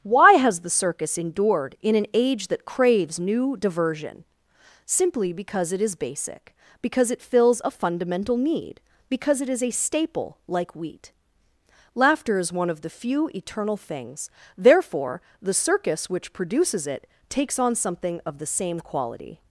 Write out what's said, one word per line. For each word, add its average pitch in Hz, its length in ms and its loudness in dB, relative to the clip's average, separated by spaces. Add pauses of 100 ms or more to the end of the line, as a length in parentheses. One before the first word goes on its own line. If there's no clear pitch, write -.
Why 285 300 8
has 247 280 4
the 175 80 -10
circus 165 460 -2
endured 175 680 0
in 220 100 2
an 214 220 2
age 247 320 0
that - 180 -4
craves 208 540 2
new 240 360 0
diversion? 160 680 -4 (600)
Simply 254 480 0
because 175 400 -4
it 190 80 -4
is 208 140 0
basic; - 640 -10 (260)
because 247 300 0
it - 100 -6
fills 240 420 4
a - 60 -2
fundamental 175 640 -4
need; 247 440 -4 (300)
because 262 320 0
it 262 80 -4
is 247 120 -2
a 247 80 -2
staple 302 800 -4
like 175 280 -4
wheat. - 360 -12 (840)
Laughter 247 460 2
is 170 120 -2
one 175 200 0
of 156 100 -6
the 165 80 -10
few 277 460 -4
eternal 208 420 -6
things; 139 540 -12 (260)
therefore 185 640 4 (180)
the 190 140 -4
circus - 560 0
which 180 240 -6
produces 190 540 -2
it 139 180 -8 (240)
takes 277 300 -2
on 247 160 0
something 175 500 -4
of 143 140 -8
the 151 80 -8
same 175 320 -4
quality. 123 580 -8 (120)